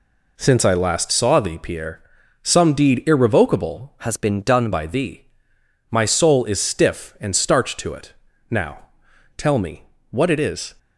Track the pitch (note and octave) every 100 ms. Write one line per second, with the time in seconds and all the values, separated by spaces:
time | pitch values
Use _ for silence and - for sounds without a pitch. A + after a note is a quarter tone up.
0 | _ _ _ _ - B2 G#2+ F2+ F2+ E2+
1 | - - A#2+ D3+ G2 E2 - E2 D#2+ E2
2 | _ _ _ _ - F3 E3+ C#3 C#3+ B2
3 | - D3 A#2+ C#3+ B3 A2+ D#2+ D2+ B2+ _
4 | A#2+ - G#2+ G2+ G2 B2 A2+ E2+ D#2 B2+
5 | A#2+ - _ _ _ _ _ _ _ A2+
6 | A2 - D#3+ C3+ A2 G2 - - C#3+ -
7 | - _ G#2 - - D3 - - F2 C#2+
8 | - _ _ _ _ A2 D2+ C#2 - _
9 | _ _ _ - D3+ C#3 E2+ D#2 _ _
10 | _ A2 F3 D3+ C3 E2 - _ _